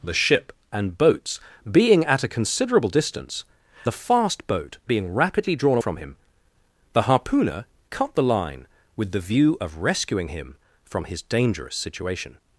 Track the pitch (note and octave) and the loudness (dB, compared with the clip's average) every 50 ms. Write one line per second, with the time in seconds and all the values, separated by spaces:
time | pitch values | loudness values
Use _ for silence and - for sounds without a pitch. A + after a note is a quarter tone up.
0 | - F2 E2+ - - - D3 - - - - _ _ _ - G#2 G2+ F#2+ E2+ - | -6 -4 -2 0 4 4 2 2 2 -6 -20 _ _ _ -4 -4 -4 -4 0 4
1 | D#3 E3 - - _ - - - - - - - _ G#2+ G2 - A3+ A#3 G#3 E3+ | 4 4 4 4 _ -10 -10 -10 -12 -20 -20 -16 _ 4 4 4 8 8 6 6
2 | D#3+ D3+ C3+ C3+ - - - A#2+ A2 - - - B3+ B3 B3+ G#3 F3+ G3 - - | 6 4 2 2 0 -2 -2 -2 -2 -2 0 -2 0 2 4 2 2 4 0 0
3 | D#3 - - - C2+ - - - - _ _ _ _ _ _ - - A#2+ - - | 0 0 -8 -10 -12 -10 -12 -14 -14 _ _ _ _ _ _ -4 -4 -4 -4 -4
4 | - - A#3+ A#3+ A3+ F#3+ - - - - G#2+ E2+ C#2+ C2 - - _ - A#2+ G#2+ | 0 2 2 2 2 0 -2 -6 -4 -4 -4 -4 -4 -8 -16 -18 _ -2 -2 0
5 | F#2+ F2 F2+ A#2 D#3+ - - - - F#3+ E3+ C3 C#3 C#3+ C3 A#2+ - G#2 E2 - | 0 -2 0 0 0 2 0 -2 -2 -2 -4 0 2 2 2 2 0 -2 -6 -6
6 | - C#2+ C2+ _ _ _ _ _ _ _ _ _ _ _ _ _ _ _ _ A#2 | -10 -14 -16 _ _ _ _ _ _ _ _ _ _ _ _ _ _ _ _ 0
7 | G#2 B2 C3 B2+ - - C4+ C#4+ G3+ G#2 D2 F#2+ A#2 _ _ _ _ _ - - | 2 4 2 2 2 0 0 0 0 0 -2 -6 -10 _ _ _ _ _ -6 -6
8 | C4+ D4 _ D#3+ C3+ B2 A2+ G2+ F2 D2+ C#2 C2 - _ _ _ _ _ _ - | -6 -2 _ 0 2 2 2 0 -2 -6 -10 -12 -16 _ _ _ _ _ _ -6
9 | A2 F#2+ F2+ G2+ F2 F#2 G#2+ C3+ D3 D3+ D#3+ - - E2+ D#2 D#2+ F2+ C#3 F#3+ - | -6 -4 -4 -6 -4 0 2 4 4 4 2 0 -6 -10 -8 -4 -2 -2 -2 -2
10 | - - A#2 F#2+ F2 D2+ D2+ D#2+ C#2 B1+ C2+ _ _ _ _ _ _ _ - F2+ | -4 -4 -4 -4 -4 -4 -8 -10 -10 -12 -16 _ _ _ _ _ _ _ -8 -6
11 | D#2+ - F2 E2 - _ A2+ A#2 B2 A#2+ F#2+ D#2 B1+ - - - - - - - | -6 -6 -10 -10 -6 _ 0 2 2 2 0 -2 -6 -10 -10 -10 -10 -10 -10 -8
12 | F2+ F2+ F#2 - - - B1+ _ _ _ _ | -6 -6 -6 -6 -8 -14 -16 _ _ _ _